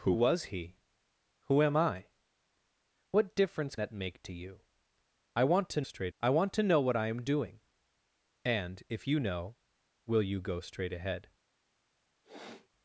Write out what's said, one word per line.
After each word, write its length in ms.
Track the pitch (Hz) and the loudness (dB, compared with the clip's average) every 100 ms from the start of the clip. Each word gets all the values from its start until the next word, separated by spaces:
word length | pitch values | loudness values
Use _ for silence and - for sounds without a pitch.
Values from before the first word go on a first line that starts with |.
Who 120 | 101 | 2
was 320 | 92 120 170 | 4 4 2
he? 320 | - 92 85 _ _ _ _ _ _ _ | -4 -8 -10 _ _ _ _ _ _ _
Who 200 | - 139 | 0 4
am 160 | 151 147 | 4 2
I?" 300 | 165 95 - _ _ _ _ _ _ _ _ _ _ | 0 -2 -12 _ _ _ _ _ _ _ _ _ _
"What 240 | 202 202 | 0 0
difference 400 | - 196 - 143 - | 0 0 0 -6 -4
that 160 | 104 | -6
make 300 | 107 95 - | -4 -6 -6
to 100 | - | -12
you?" 300 | 87 92 90 _ _ _ _ _ _ _ 120 | -10 -10 -14 _ _ _ _ _ _ _ 0
"I 80 | |
want 240 | 135 180 185 | 2 2 0
to 100 | 151 | -4
straight. 340 | 135 - 92 - | -6 -6 -8 -2
I 100 | 123 | 2
want 240 | 143 196 | 2 2
to 140 | - 208 | 0 4
know 120 | 160 | 4
what 160 | 127 117 | 4 2
I 100 | 110 | 0
am 160 | 117 | -2
doing!" 380 | 120 147 101 101 _ _ _ _ _ _ _ _ | 0 0 -2 -8 _ _ _ _ _ _ _ _
"And, 380 | 123 113 90 92 - | 0 0 -2 -8 -8
if 180 | 113 - | -6 -2
you 140 | 151 | 0
know, 340 | 110 87 92 - _ _ _ _ | 0 -2 -6 -14 _ _ _ _
will 180 | - 113 | 0 2
you 180 | 98 98 | 2 -2
go 180 | 95 87 | -2 -6
straight 340 | - - 90 | -6 -6 -6
ahead?" 360 | 90 95 90 - _ _ _ _ _ _ _ _ _ _ - - - _ _ | -4 -4 -6 -8 _ _ _ _ _ _ _ _ _ _ -18 -16 -18 _ _